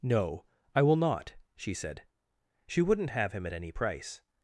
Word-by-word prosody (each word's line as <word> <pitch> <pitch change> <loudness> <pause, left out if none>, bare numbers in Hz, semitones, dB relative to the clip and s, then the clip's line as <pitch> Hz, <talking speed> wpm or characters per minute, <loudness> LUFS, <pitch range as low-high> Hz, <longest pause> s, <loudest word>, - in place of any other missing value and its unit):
"No! 110 -9 +1 0.3
I 135 - +6
will 150 +3 +8
not", 165 0 +1 0.2
she - - -5
said. - - -7 0.7
She 175 - +2
wouldn't 195 -4 +3
have 105 -5 0
him 100 -4 -6
at 85 - -5
any 85 -1 -8
price! - - -4
125 Hz, 175 wpm, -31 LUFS, -, 0.7 s, will